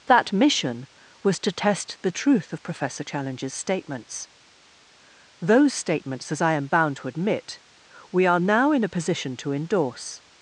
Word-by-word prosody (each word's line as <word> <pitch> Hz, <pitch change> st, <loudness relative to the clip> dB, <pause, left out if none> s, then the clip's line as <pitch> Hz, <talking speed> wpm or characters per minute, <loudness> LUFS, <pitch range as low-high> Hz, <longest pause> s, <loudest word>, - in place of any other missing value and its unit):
That 245 Hz, -4 st, +5 dB
mission 150 Hz, -, +2 dB, 0.4 s
was 195 Hz, -4 st, +2 dB
to 210 Hz, -, -1 dB
test 205 Hz, 0 st, -1 dB
the 190 Hz, -, -1 dB
truth 245 Hz, +2 st, +2 dB
of 165 Hz, -, -9 dB
Professor 150 Hz, -4 st, -6 dB
Challenger's 135 Hz, -2 st, -7 dB
statements. 155 Hz, -, -6 dB, 1.1 s
Those 250 Hz, -, +5 dB
statements, 140 Hz, -5 st, -4 dB
as 155 Hz, -, -4 dB
I 165 Hz, -1 st, +4 dB
am 145 Hz, -3 st, -2 dB
bound 155 Hz, -2 st, +2 dB
to 135 Hz, -, -10 dB
admit, 175 Hz, -, -3 dB, 0.5 s
we 185 Hz, 0 st, +4 dB
are 175 Hz, 0 st, +5 dB
now 215 Hz, -, +4 dB
in 275 Hz, -7 st, +3 dB
a 205 Hz, -, 0 dB
position 165 Hz, -7 st, -3 dB
to 140 Hz, -1 st, -5 dB
endorse. 155 Hz, -, -3 dB
170 Hz, 155 wpm, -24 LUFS, 140-205 Hz, 1.1 s, That